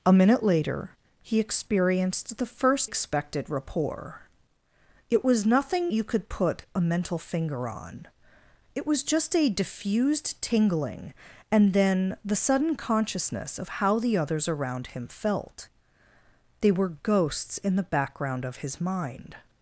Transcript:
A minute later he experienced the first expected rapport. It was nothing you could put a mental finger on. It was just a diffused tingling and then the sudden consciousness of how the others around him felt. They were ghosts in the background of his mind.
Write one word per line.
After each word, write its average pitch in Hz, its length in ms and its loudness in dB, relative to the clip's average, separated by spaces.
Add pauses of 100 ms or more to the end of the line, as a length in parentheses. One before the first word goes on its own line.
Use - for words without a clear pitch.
A 185 100 6
minute 190 280 8
later 170 500 0 (300)
he 220 180 -2
experienced 185 1000 -2
the 254 80 -2
first - 440 0
expected - 640 -4
rapport. - 720 -6 (880)
It 226 160 2
was 233 220 4
nothing 339 460 2
you 220 140 0
could - 240 -2
put - 340 -2 (100)
a 190 60 -2
mental 170 380 0
finger 151 500 -4
on. - 380 -12 (720)
It 277 100 -6
was 294 160 0
just - 340 -2
a 302 140 4
diffused 220 920 -2
tingling 165 680 0 (380)
and 208 240 6
then 190 500 2
the 208 120 -2
sudden 269 400 0
consciousness - 840 -4
of 185 100 -8
how - 300 0
the 226 180 0
others 156 320 0
around 131 400 -4
him 120 200 -10
felt. - 600 -4 (920)
They 208 100 6
were 180 320 0
ghosts 190 560 0
in 190 180 0
the 190 80 0
background 135 640 -4
of 127 120 -8
his - 220 -8
mind. 175 580 -6 (240)